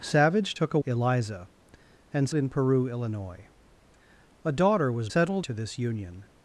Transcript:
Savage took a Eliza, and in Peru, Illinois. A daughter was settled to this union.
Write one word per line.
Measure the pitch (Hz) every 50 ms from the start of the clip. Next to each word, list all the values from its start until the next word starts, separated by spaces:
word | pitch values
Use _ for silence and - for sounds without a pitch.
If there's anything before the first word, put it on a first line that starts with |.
Savage | - - - 151 147 160 175 214 196 -
took | - - 165 147
a | - 156 139
Eliza, | 135 120 120 120 123 127 123 113 104 107 90 90 - _ _ _ _ - _ _ _ _ _ _ _
and | - 147 139 127 160
in | 151 135 127
Peru, | - 143 131 131 131 131 127 131
Illinois. | 120 120 120 113 107 104 98 92 87 82 98 - - _ _ - _ _ _ _ _ _ _ _ - _ _ _ _ _ _
A | 165
daughter | 139 131 180 196 214 196 147 131
was | 117 120 113
settled | 104 - 165 170 175 196 196
to | 175 - 117
this | 107 113 110 - -
union. | 120 120 113 107 98 87 87 92 95 - _ _